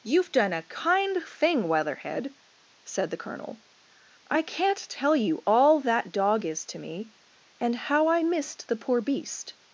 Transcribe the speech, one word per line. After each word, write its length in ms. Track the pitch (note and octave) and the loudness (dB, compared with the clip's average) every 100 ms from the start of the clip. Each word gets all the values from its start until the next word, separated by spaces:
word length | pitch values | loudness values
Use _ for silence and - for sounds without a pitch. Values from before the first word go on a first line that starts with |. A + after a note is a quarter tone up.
"You've 280 | A3 D#4+ F4+ | 2 0 2
done 220 | B3+ G3+ | 0 2
a 100 | E3 | -2
kind 600 | - - D#4+ F#4+ G4 F#4 | -8 -6 0 0 0 -4
thing, 440 | D#4 - D#4+ D#4 E3+ | -6 0 2 2 2
Weatherhead," 680 | D#3+ D3+ C3 D3+ D3+ C4 - _ _ _ _ | 0 0 -4 -6 -6 -6 -12 _ _ _ _
said 260 | - - E3 | -8 -4 -4
the 80 | E3+ | -6
colonel. 440 | - - - - _ _ _ _ _ _ - | -8 -10 -10 -14 _ _ _ _ _ _ -2
"I 120 | D4+ | -2
can't 440 | D#4+ - F#4+ G4 - | -2 0 0 0 -6
tell 260 | - C#4+ | -2 2
you 280 | D#4 G#3+ D#3 | 2 2 0
all 340 | - A3+ C#4 D#4 | 2 6 6 6
that 300 | C4 A#3 F#3 | 2 0 0
dog 320 | G3 G3 A3 | 0 2 2
is 200 | F3 D#3 - | 0 -6 -8
to 120 | E3 | -10
me, 340 | D#3 E3+ A3 _ _ _ _ _ | -8 -8 -10 _ _ _ _ _
and 160 | A#3+ | -2
how 320 | A#3 - D4 D#4+ | -2 0 2 4
I 160 | E4+ | 2
missed 440 | E4 E4+ C#4 - - | 2 0 -4 -12 -6
the 80 | |
poor 260 | A3+ - A#3+ | -4 0 0
beast. 540 | A#3 C#4 - - - - _ | 0 -2 -4 -12 -14 -18 _